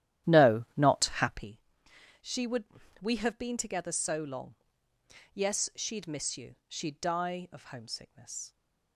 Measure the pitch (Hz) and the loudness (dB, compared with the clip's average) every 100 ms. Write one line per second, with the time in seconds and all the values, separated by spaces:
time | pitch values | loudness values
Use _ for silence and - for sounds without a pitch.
0 | _ _ - 160 131 110 117 - 143 - | _ _ 6 10 10 6 -4 4 6 6
1 | - - 123 - 107 107 _ _ _ - | -2 0 -2 -2 -14 -16 _ _ _ -20
2 | - - - - 240 240 - - - - | -20 -20 -8 -6 -2 -4 -6 -20 -20 -8
3 | 190 233 226 - 240 240 226 185 170 165 | -4 0 -2 -4 -6 -6 -4 -6 -4 -4
4 | - 156 151 131 127 - _ _ _ _ | -2 -4 -4 -10 -12 -20 _ _ _ _
5 | _ - - 196 196 208 - - - 220 | _ -20 -18 -4 -2 -2 -6 -6 -8 -8
6 | 170 165 - - 123 - _ - 165 143 | -8 -6 -6 -8 -14 -20 _ -8 -8 -4
7 | 175 170 175 180 180 - - 127 113 - | -4 -2 -4 -6 -12 -18 -16 -16 -12 -12
8 | - - 113 - - _ _ _ _ | -14 -20 -14 -14 -14 _ _ _ _